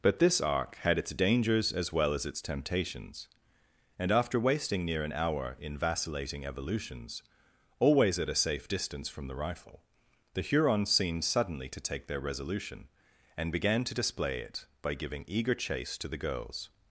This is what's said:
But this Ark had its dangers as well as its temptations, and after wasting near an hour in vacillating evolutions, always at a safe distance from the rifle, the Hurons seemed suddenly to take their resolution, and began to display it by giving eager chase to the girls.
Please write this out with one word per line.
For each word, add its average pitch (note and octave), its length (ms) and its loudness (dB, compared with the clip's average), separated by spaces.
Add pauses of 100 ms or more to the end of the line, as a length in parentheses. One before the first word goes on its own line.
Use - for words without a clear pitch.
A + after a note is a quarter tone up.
But - 180 4
this F3 220 6
Ark C#2 400 0
had E2+ 160 4
its E2 160 -2
dangers A2 580 4
as F2 220 -2
well D2+ 200 4
as C#2+ 120 -2
its D2 160 -6
temptations, C#2 840 -4 (720)
and F#2 120 0
after A#2+ 280 4
wasting A#2 440 2
near E2 200 0
an D2+ 100 -2
hour C#2+ 460 -2
in D2 180 -6
vacillating D2 680 -2
evolutions, C2+ 760 -6 (580)
always A#2+ 380 6
at D#2+ 120 0
a D2+ 60 -2
safe D2 320 0
distance D2 420 -4
from C#2 180 -8
the C2 80 -6
rifle, D#2+ 460 -6 (520)
the - 80 -2
Hurons B2 500 2
seemed E2+ 320 2
suddenly D#2+ 460 0
to - 120 -10
take - 260 -6
their C#2+ 120 -2
resolution, C#2 680 -6 (500)
and E2 140 -2
began G2+ 320 2
to B2 100 -6
display D2+ 460 -2
it - 260 -10 (160)
by D2 120 -2
giving C#2+ 340 -6
eager A2+ 260 0
chase C2+ 460 -4
to - 80 -6
the C#2+ 100 -4
girls. C2+ 540 -6 (180)